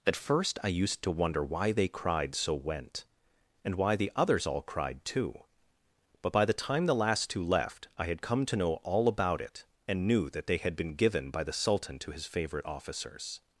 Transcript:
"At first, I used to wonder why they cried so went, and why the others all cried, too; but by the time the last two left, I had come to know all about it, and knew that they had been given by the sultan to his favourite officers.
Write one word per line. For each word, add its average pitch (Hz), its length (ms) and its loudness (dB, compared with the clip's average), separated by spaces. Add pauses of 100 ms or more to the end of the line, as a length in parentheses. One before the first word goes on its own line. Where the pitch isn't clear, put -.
"At 95 80 2
first, - 480 0
I 104 60 0
used 92 340 0
to 95 80 2
wonder 82 320 0
why 82 280 0
they 104 160 2
cried 78 460 -2
so - 220 0
went, 71 500 -6 (580)
and 101 120 -2
why 98 200 4
the 98 200 0
others 143 320 2
all 71 160 -2
cried, 67 420 -6
too; 101 380 -4 (800)
but 90 100 0
by 104 100 8
the 107 100 4
time 156 340 0
the 147 80 4
last 110 340 2
two 95 140 -2
left, 85 440 0 (100)
I 85 100 -2
had 85 140 -2
come 127 260 0
to - 80 -2
know 85 280 2
all 107 240 2
about 92 340 2
it, - 240 -12 (220)
and 95 200 0
knew 107 240 4
that - 160 -6
they 87 100 4
had 87 180 -2
been 82 200 -4
given 76 340 2
by 76 140 -4
the 78 100 -4
sultan - 460 0
to - 120 -8
his 78 140 -8
favourite 76 400 -4
officers. - 760 -10 (180)